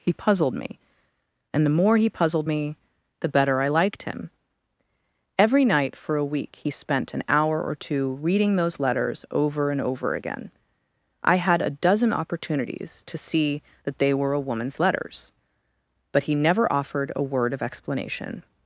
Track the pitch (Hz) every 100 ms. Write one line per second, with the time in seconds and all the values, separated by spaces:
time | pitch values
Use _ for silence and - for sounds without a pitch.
0 | - - - 190 143 90 - - _ _
1 | _ _ _ _ _ 156 151 156 202 220
2 | 220 - 160 160 151 151 147 151 _ _
3 | _ _ 156 139 139 131 139 156 196 -
4 | - - 165 _ _ _ _ _ _ _
5 | _ _ _ - 220 277 254 151 135 -
6 | - 151 143 147 - - 151 - - 139
7 | - 139 - 151 156 156 - 147 - 143
8 | 135 131 160 202 208 190 170 - 131 123
9 | 120 - - - 147 147 143 143 127 131
10 | 113 76 - - - _ _ _ _ _
11 | _ _ - 185 175 170 - 143 175 214
12 | 233 165 160 170 - 147 120 - - -
13 | - 156 - 160 147 143 _ _ - 139
14 | 139 139 139 143 135 113 123 - 185 -
15 | - - - _ _ _ _ _ _ _
16 | _ 143 - 147 151 190 233 143 143 143
17 | 139 - 139 135 120 135 120 - - 131
18 | - - - - _ _